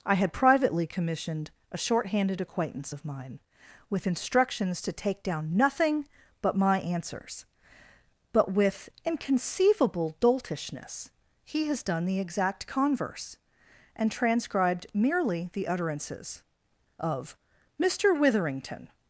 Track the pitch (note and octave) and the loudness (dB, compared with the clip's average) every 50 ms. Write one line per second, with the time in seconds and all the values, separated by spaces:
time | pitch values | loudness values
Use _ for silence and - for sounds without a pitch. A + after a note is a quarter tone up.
0 | _ - G3 F3 G3 E3+ - - C4 C4 C4+ C4+ C4+ - D3 E3+ E3+ D#3 - F#3+ | _ 2 2 4 2 0 2 6 6 8 8 8 4 2 2 0 -2 -2 -2 -4
1 | E3+ E3 E3 D#3 - - D#3+ D#3 D3+ - _ _ _ _ - - - - A#3 A3+ | -2 -2 -4 -4 -6 -6 -6 -6 -6 -8 _ _ _ _ -8 -6 -2 0 0 0
2 | A#3 F#3+ G#3+ G#3 G3 F#3+ F#3+ F3 F3+ - - - E3 D3 - C#3+ C#3 - D3+ C#3+ | 0 0 0 0 2 0 0 -2 -6 -4 -2 -4 -4 -2 -4 -10 -10 -10 -10 -8
3 | - D3+ C#3 C3+ B2+ C3 B2+ C#3 _ _ _ _ - - - - _ _ G3+ F#3 | -8 -8 -8 -8 -10 -12 -14 -16 _ _ _ _ -20 -20 -20 -20 _ _ -6 -2
4 | - F#3 F3 - - - - B3+ B3+ B3+ - - G#3 F#3 F3 - - - E3+ - | 0 -2 -2 -2 -4 2 4 4 4 4 0 -4 -4 -4 -4 -4 -4 -6 -6 -2
5 | - G#3 G3 - - F#3+ E3+ D#3 D#3 D#3 E3+ G3 C4 C#4 - - E4 D4+ D4+ D4+ | -2 -4 -4 -2 -4 -4 -4 -4 -4 0 2 4 4 4 2 0 0 0 0 -2
6 | C#4+ _ _ - - _ _ _ - G3 - G3 F#3+ G3 F#3+ F#3+ - E3+ F3 E3+ | -4 _ _ -20 -20 _ _ _ -2 0 2 2 2 4 2 2 0 -2 -4 -4
7 | - - - - - - - - - _ _ _ _ - - - - - - _ | -4 -8 -12 -12 -12 -14 -16 -16 -16 _ _ _ _ -20 -20 -20 -20 -20 -20 _
8 | _ _ _ _ _ _ - A3+ - - F#3 G3+ G3+ G3 F#3+ - - - _ - | _ _ _ _ _ _ 4 4 4 4 4 4 2 2 2 -2 -16 -18 _ -8
9 | _ E4 E4+ - - - C#4 B3 - - - - F#4 G4+ G#4 - C#4+ F#3+ - F3 | _ -4 -4 -4 0 0 0 2 2 -2 0 4 4 4 6 4 2 2 2 -2
10 | E3 D#3+ D#3+ _ - A#3+ B3+ C4 - - D#3+ - - - D#3+ - - - - - | -4 -4 0 _ 4 4 4 2 -2 -8 -8 -8 -8 -12 -12 -12 -12 -12 -12 -12
11 | - - _ _ _ _ _ _ _ - - D#4 D#4 D4+ D4+ A#3 - - E3+ E3 | -12 -14 _ _ _ _ _ _ _ -6 -4 -4 -2 -2 -4 -4 -2 -4 -2 -2
12 | E3+ F#3 F#3+ F#3+ G3 E3+ - G#3 F#3 F#3+ G3+ - - - - C4 C4+ D4 C#4 - | -2 -2 -2 -2 -4 -4 -2 -2 -2 -2 -2 -6 -14 -6 -2 0 2 2 0 0
13 | D3+ - - - - - - _ _ _ _ _ _ _ - - _ _ _ - | -2 -6 -8 -12 -14 -14 -16 _ _ _ _ _ _ _ -20 -20 _ _ _ -2
14 | A3 A3 - - B3+ A3+ A3+ A#3+ A#3 - - G3 F3+ F3+ F3+ F3 - - - G#3 | -2 -2 0 0 0 2 2 0 -2 -2 0 2 2 2 2 -2 -6 -4 0 2
15 | A3 C4+ E4+ F4+ E4+ A3+ F3 E3+ F3 F3 - G3+ F#3 - F3+ F3+ E3+ E3 D3 D3 | 2 2 2 2 0 0 0 -2 -4 -6 -6 -4 -2 -2 -2 -2 -2 -2 -4 -4
16 | - - C#3 - - - - - _ _ _ _ _ _ _ _ _ _ _ - | -6 -8 -10 -10 -10 -12 -14 -14 _ _ _ _ _ _ _ _ _ _ _ -6
17 | - E3 D3+ C3 D#3+ - - _ _ _ _ _ _ _ _ - - F#4 - - | -4 -4 -2 -4 -6 -10 -16 _ _ _ _ _ _ _ _ 0 0 0 2 4
18 | - G4+ F4+ C#4+ D4 C#4 G#3+ G#3+ F3 D3 C3+ C3+ - - A2+ - A#2+ - _ _ | 4 4 4 6 4 4 4 4 0 0 -4 -6 -8 -10 -12 -12 -12 -20 _ _
19 | _ | _